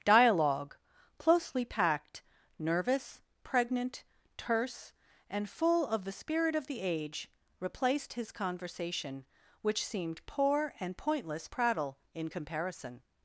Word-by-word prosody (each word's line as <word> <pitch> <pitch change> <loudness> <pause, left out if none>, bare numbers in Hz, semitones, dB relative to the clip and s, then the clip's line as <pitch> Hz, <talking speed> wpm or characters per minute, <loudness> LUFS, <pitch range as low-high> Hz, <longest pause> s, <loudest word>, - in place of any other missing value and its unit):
Dialogue, 175 - +7 0.4
closely 325 -7 +4
packed, 170 -10 0 0.3
nervous, 180 - 0 0.2
pregnant, 250 0 0 0.3
terse, 240 +1 -1 0.4
and 205 0 -3
full 335 0 +3
of 220 -5 -1
the 195 - -4
spirit 320 +8 0
of 310 -3 -1
the 280 -5 -5
age, 160 -5 -3 0.3
replaced 255 +9 0
his 235 -2 -5
conversation, 175 - -4 0.4
which 215 0 +1
seemed 170 -6 -5
poor 290 +1 +2
and 180 -1 -5
pointless 195 - -2
prattle 155 - 0 0.2
in 160 -1 -4
comparison. 155 -6 -6
205 Hz, 115 wpm, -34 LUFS, 165-255 Hz, 0.4 s, Dialogue